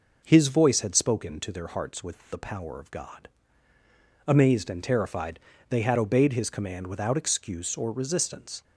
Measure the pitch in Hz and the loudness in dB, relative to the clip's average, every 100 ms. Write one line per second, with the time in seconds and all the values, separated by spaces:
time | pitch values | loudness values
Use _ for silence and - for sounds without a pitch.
0 | _ _ - 160 139 151 156 117 104 - | _ _ 8 8 8 4 4 4 0 0
1 | - - 80 76 - 90 85 95 78 - | 0 -2 -4 -10 -8 -8 -6 -6 -6 -8
2 | 90 - - - - 101 82 67 73 82 | -12 -12 -12 -10 -8 -10 -10 -12 -12 -12
3 | 69 - - _ _ _ _ _ _ _ | -12 -18 -20 _ _ _ _ _ _ _
4 | _ _ - 143 135 120 - 90 - 120 | _ _ 2 6 6 4 -2 -8 -2 0
5 | 95 90 82 82 - _ _ 123 113 120 | 0 -6 -8 -12 -20 _ _ -2 0 0
6 | 104 127 143 120 107 - 98 90 90 98 | 2 4 4 2 -4 -6 -8 -8 -10 -6
7 | 107 143 - - - 85 87 - 117 110 | -4 -2 -2 -4 -4 -8 -8 -6 -6 -6
8 | 135 170 - - - - _ | -4 -2 -4 -6 -16 -18 _